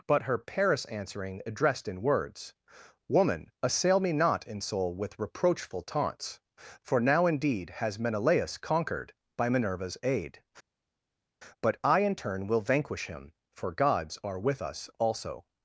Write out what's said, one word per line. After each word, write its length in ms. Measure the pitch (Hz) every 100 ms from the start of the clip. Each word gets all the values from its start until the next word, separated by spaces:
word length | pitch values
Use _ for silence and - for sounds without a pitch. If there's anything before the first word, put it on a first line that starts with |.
| -
But 160 | 147
her 160 | 135 117
Paris 460 | - - 196 143
answering 580 | - 110 98 101 95 95
addressed 420 | - 110 143 127 -
in 140 | 92
words: 540 | 120 123 73 - - _ _ - - _ -
"Woman! 440 | 147 175 82 80 _
assail 380 | 131 - 180 190
me 120 | 190
not 360 | 151 165 98 -
in 120 | 104
soul 360 | - 101 92
with 260 | 90 101 -
reproachful 640 | 107 - 180 165 - 101
taunts; 580 | - 147 104 - - - _ _
for 460 | - - - 127
now 240 | 123 151 175
indeed 420 | 147 151 110 87
has 320 | - 110 101
Menelaus 560 | 117 107 123 143 90 -
conquered 560 | - 160 165 78 62 _ _ -
by 140 | 120
Minerva's 480 | 127 107 92 92 -
aid; 400 | 127 127 76 - _ - _ _ _ _ _ _ _ _ - _
but 160 | 113 104
I 140 | 139 170
in 160 | 202
turn 320 | 196 113 95 98
will 160 | 113
vanquish 460 | 101 135 147 95 -
him, 260 | 76 71 _ _
for 200 | - 95
gods 440 | 87 139 101 80 -
are 160 | 104 92
with 240 | 117 135
us 260 | 76 76 - _
also. 460 | 113 107 87 64 _ _